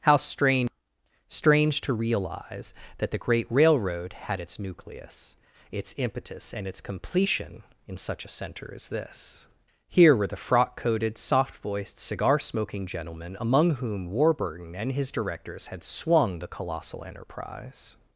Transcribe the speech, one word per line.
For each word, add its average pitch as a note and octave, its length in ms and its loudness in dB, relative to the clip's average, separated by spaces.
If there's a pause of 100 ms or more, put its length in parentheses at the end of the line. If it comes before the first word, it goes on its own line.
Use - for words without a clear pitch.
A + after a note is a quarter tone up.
How D3 160 8
strange C3 520 2 (580)
strange D3+ 540 4
to C3+ 120 -2
realize G#2 800 -2 (240)
that - 140 -2
the G#2+ 60 -2
great A#2 320 2
railroad A2+ 640 4
had - 260 -4
its - 180 -10
nucleus, - 800 -10 (340)
its - 240 -4
impetus, - 580 -6
and G#2 140 -6
its - 140 -6
completion - 800 -2 (260)
in F#2+ 100 -8
such - 280 -4
a - 60 -12
center - 440 -8
as - 160 -12
this! - 580 -8 (420)
Here E3 260 10
were G#2 120 2
the F#2+ 100 -6
frock - 400 2
coated, A2+ 400 0
soft - 380 2
voiced, G2+ 440 -6
cigar A2+ 400 2
smoking G#2+ 460 -4
gentlemen E2 560 -8
among C3+ 360 4
whom G2+ 340 -4
Warburton F2 640 0
and A#2 180 -4
his C3+ 180 -2
directors F2 560 -6
had F2+ 160 -10
swung B2+ 560 2
the E2+ 80 -6
colossal E2+ 560 -6
enterprise. - 960 -10 (180)